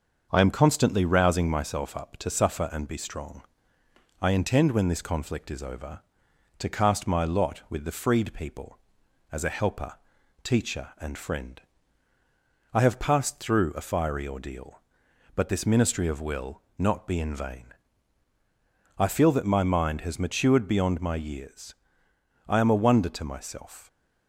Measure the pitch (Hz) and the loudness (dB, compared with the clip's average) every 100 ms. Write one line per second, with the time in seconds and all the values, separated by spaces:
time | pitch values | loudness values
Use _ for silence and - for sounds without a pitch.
0 | _ _ _ 90 95 - 151 - 117 101 | _ _ _ 4 4 6 4 4 2 2
1 | 87 90 90 87 85 78 73 78 69 73 | 4 6 4 4 0 0 -4 -6 -6 -10
2 | - - 90 - 98 - 82 78 73 80 | -14 -10 -8 0 0 0 -6 -4 -8 -10
3 | - 73 71 69 - _ _ _ _ _ | -10 -12 -12 -16 -20 _ _ _ _ _
4 | _ _ 92 95 87 131 160 113 92 85 | _ _ 0 2 2 2 4 2 2 0
5 | - 80 76 76 - 71 69 64 69 73 | -2 -6 -4 -10 -8 -10 -10 -10 -12 -16
6 | _ _ _ _ _ _ 98 - 104 101 | _ _ _ _ _ _ -8 2 2 2
7 | - 85 82 92 80 76 - 80 78 - | 0 0 0 0 0 -4 -8 -8 -6 -4
8 | - 117 104 - 78 - - - _ _ | 0 0 0 -8 -10 -10 -18 -20 _ _
9 | _ _ _ 78 78 - 104 - 71 - | _ _ _ -6 -6 -2 -2 -2 -12 -14
10 | _ _ _ _ - 120 - - 67 - | _ _ _ _ -2 -2 0 -10 -12 -12
11 | 78 71 - 78 64 64 _ _ _ _ | -10 -10 -6 -6 -8 -18 _ _ _ _
12 | _ _ _ _ _ _ _ 113 123 - | _ _ _ _ _ _ _ 2 2 2
13 | - 147 - - - 110 82 76 - 92 | 0 0 0 -10 0 2 2 -4 -4 -2
14 | 78 71 69 67 69 64 65 - _ _ | -2 -4 -8 -10 -12 -14 -16 -20 _ _
15 | _ _ _ - 95 92 107 113 113 - | _ _ _ -4 -2 -2 2 4 4 0
16 | 85 71 76 71 65 - _ - 95 95 | -2 -2 -6 -6 -8 -14 _ -2 -2 -2
17 | - 87 78 71 67 64 62 - _ _ | -4 -4 -4 -6 -8 -10 -20 -20 _ _
18 | _ _ _ _ _ _ _ _ _ - | _ _ _ _ _ _ _ _ _ -2
19 | 98 - 160 135 95 101 92 90 80 78 | 0 6 4 4 2 2 4 2 2 -2
20 | 90 80 90 - 131 131 90 104 92 85 | -6 -4 -4 2 4 4 4 0 0 0
21 | 87 80 78 69 67 - - - _ _ | -4 -4 -6 -10 -12 -18 -20 -20 _ _
22 | _ _ _ _ - 107 113 107 113 123 | _ _ _ _ -2 2 4 4 6 4
23 | 85 - 76 67 - - - - - _ | 2 -6 -10 -10 -12 -16 -16 -20 -20 _
24 | _ _ | _ _